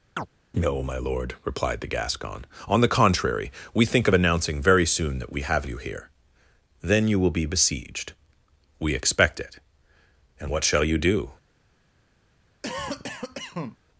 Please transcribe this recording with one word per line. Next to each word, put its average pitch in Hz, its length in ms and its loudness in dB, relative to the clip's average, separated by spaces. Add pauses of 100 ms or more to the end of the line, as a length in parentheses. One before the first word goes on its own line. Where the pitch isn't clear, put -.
(580)
"No, 69 240 0
my 65 160 -6
lord," 64 460 -4
replied 60 380 -4
the - 60 -8
Gascon; 55 580 -6 (200)
"on 104 140 2
the 120 80 6
contrary, 73 640 2 (220)
we 113 120 4
think 117 220 2
of 98 80 6
announcing 82 480 2
very 90 240 6
soon 71 320 -2
that 60 140 -8
we 71 100 -6
have 71 240 -2
you 65 120 -8
here." 50 340 -12 (680)
"Then 107 280 2
you 104 100 4
will 92 140 4
be 80 140 0
besieged." - 680 -4 (640)
"We 78 160 0
expect - 460 2
it." - 180 -12 (840)
"And 73 120 -6
what 78 160 0
shall 76 180 4
you 80 140 2
do?" 87 340 0 (2750)